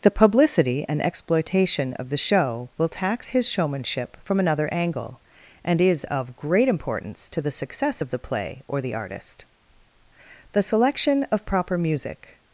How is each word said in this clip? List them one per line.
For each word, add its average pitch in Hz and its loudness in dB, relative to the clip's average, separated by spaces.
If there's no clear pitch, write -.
The 202 6
publicity 202 4
and 151 0
exploitation 165 0
of 127 -8
the 139 -2
show 127 0
will 160 0
tax 202 -4
his 247 2
showmanship 139 -2
from 196 0
another 151 2
angle 160 -4
and 175 2
is 180 4
of 123 -4
great 185 2
importance 135 -4
to - -4
the 143 -2
success - -2
of 135 -4
the 127 -4
play 113 -6
or 139 -4
the 123 -4
artist. - -8
The 202 2
selection 277 2
of 214 -2
proper 180 -2
music - -4